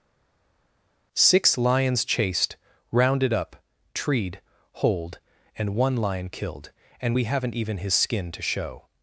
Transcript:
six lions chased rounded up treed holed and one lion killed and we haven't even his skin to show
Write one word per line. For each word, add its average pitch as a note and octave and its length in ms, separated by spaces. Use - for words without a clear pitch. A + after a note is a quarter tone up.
six - 440
lions B2+ 460
chased - 520
rounded B2+ 400
up F#2 240
treed G#2 460
holed F2 440
and G2+ 180
one B2+ 220
lion F#2+ 320
killed D#2 420
and A#2+ 160
we B2+ 100
haven't B2 300
even G#2+ 240
his F#2 160
skin F2+ 380
to - 100
show C#2+ 460